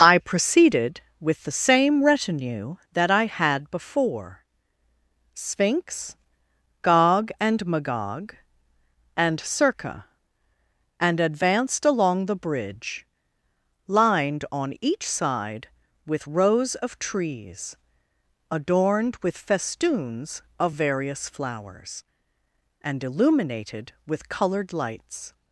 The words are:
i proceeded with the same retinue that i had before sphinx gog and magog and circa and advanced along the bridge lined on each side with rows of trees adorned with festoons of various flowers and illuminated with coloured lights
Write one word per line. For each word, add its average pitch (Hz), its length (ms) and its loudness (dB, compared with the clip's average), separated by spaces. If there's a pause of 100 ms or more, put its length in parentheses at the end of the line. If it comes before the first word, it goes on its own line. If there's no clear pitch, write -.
i 175 140 10
proceeded 170 840 2 (180)
with 156 240 -2
the 147 80 -8
same 269 520 2
retinue 139 760 -2 (160)
that 175 180 2
i 214 160 2
had 147 440 0
before 135 760 -4 (880)
sphinx - 800 -4 (680)
gog 175 560 4
and 220 300 -2
magog 143 640 -4 (840)
and 165 240 2
circa - 640 -2 (960)
and 170 180 2
advanced 180 640 2
along 190 440 4
the 208 80 -2
bridge 117 680 -6 (840)
lined 185 680 2
on 139 260 -4
each 320 260 -2
side 110 600 -4 (400)
with 151 200 -4
rows 208 480 2
of - 220 -8
trees 123 800 -8 (720)
adorned 190 680 0
with - 180 -2
festoons 165 1080 -4 (160)
of 170 140 0
various 143 580 -2
flowers 104 760 -10 (760)
and 139 220 -6
illuminated 135 920 0 (120)
with 151 220 -6
coloured 190 440 -2
lights - 600 -8 (180)